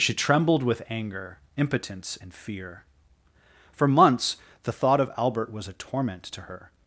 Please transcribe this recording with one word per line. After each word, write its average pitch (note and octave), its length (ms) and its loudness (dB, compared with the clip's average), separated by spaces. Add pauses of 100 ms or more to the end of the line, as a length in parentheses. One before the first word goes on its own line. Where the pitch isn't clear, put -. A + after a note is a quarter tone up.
She A#2 140 0
trembled D#3 480 2
with A#2 260 -2
anger, G2 480 -10 (200)
impotence, C3 640 -4
and F#2 120 -16
fear. F#2+ 520 -12 (880)
For C#3+ 140 4
months, C#3 480 6 (260)
the - 80 -2
thought C3 300 2
of G#2 180 0
Albert A2+ 320 -2
was G#2+ 160 -10
a G2 60 -12
torment A2+ 500 -6
to - 200 -14
her. - 280 -16 (160)